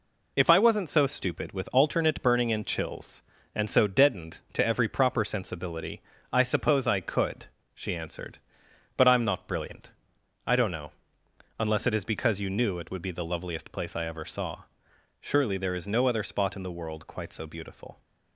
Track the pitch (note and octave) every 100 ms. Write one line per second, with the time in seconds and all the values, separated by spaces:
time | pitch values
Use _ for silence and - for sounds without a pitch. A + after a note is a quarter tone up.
0 | _ _ _ - C3+ E3+ A3+ G#3+ F3+ D#3
1 | C#3 - F#2+ E2 F2 F#2+ - C3 D3 E3+
2 | D#3+ - B2 B2 A#2 A2 G#2 - E2+ -
3 | - - _ _ _ - G#2+ B2+ G#2+ F#2+
4 | C#3+ G#2+ E2 - _ - A2 A2+ A2+ -
5 | B2+ - G#2 G2+ - F2 F2+ E2 E2 F#2
6 | _ _ _ B2+ B2+ C#3 - C#3+ A#2 G2
7 | - - F2+ - - _ _ - - F2
8 | D#2+ - - - _ _ _ _ _ -
9 | B2+ B2 A2+ F#2 - F2 D2+ - - _
10 | _ _ _ _ - B2 G#2+ E2 D2 _
11 | _ _ _ _ _ - A2 G#2+ A#2+ G#2+
12 | F#2 G#2 A#2+ G2+ G2 G2 A#2 F2 E2 F#2+
13 | F#2 F2 E2+ F2 F2+ E2 - - E2+ F2
14 | E2 D#2+ D#2+ - F2+ E2+ - _ _ _
15 | _ _ - C#3+ B2 F#2+ F#2 F2+ F2+ A2
16 | C3 A2+ G2+ - G2 G2 F#2 E2+ E2 D#2
17 | - - E2+ - D#2+ D#2+ D#2+ - - -
18 | _ _ _